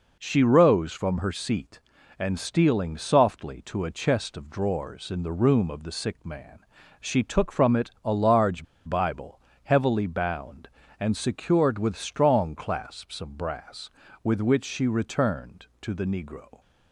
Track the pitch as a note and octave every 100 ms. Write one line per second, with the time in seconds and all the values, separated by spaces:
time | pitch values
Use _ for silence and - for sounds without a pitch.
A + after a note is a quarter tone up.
0 | _ _ - C#3+ B2 C#3 E3+ G2+ E2 -
1 | G2 F2+ F#2+ - - G#2 - - _ _
2 | _ - G2 F#2 - E3+ E3 A2+ F2 D2+
3 | - D3 A#2 - D#2 C2 - G#2 E2 -
4 | - A#2+ - F2 D2 F2+ G2+ E2+ C#2 -
5 | - F2+ E2+ F2 B2+ C3 F2 D2+ D#2+ -
6 | A2 - E2 C#2+ C2+ - _ _ - _
7 | - C3+ A2 - G3 - B2+ A#2 A#2 _
8 | A2+ G#2 A2 A#2 G#2+ F2 D#2 _ D#2+ F2+
9 | F2 C#2+ C2 _ _ _ - C#3 C3 A2
10 | G2+ E2+ F2 D#2 C2+ C#2 - _ _ _
11 | G#2 G#2 C3 - - E3+ D3 G#2+ A2 F#2+
12 | - - D3 B2 E2+ D2+ - D2+ - -
13 | - - D#2 C#2+ E2+ D2 - - - _
14 | - - A2 G#2+ G#2+ C3+ - - C3 A2+
15 | A2 - A#2+ D2 A#1+ - - _ - F#2
16 | F#2+ F#2+ D2+ D#2 - - _ _ _